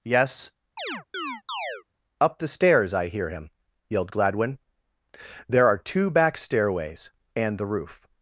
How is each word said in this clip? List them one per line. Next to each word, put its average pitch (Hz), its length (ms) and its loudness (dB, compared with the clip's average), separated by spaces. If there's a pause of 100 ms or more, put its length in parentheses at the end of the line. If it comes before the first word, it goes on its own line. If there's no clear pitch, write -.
"Yes, 123 460 0 (1700)
up 160 180 0
the 160 80 -6
stairs 127 460 2
I 90 140 -2
hear 90 200 -6
him," 80 220 -10 (400)
yelled 95 220 -2
Gladwin. 104 480 0 (880)
"There 123 220 6
are 104 100 4
two 190 320 0
back 160 280 4
stairways 92 720 -2 (260)
and 107 220 0
the 101 80 -4
roof. 101 420 -6 (140)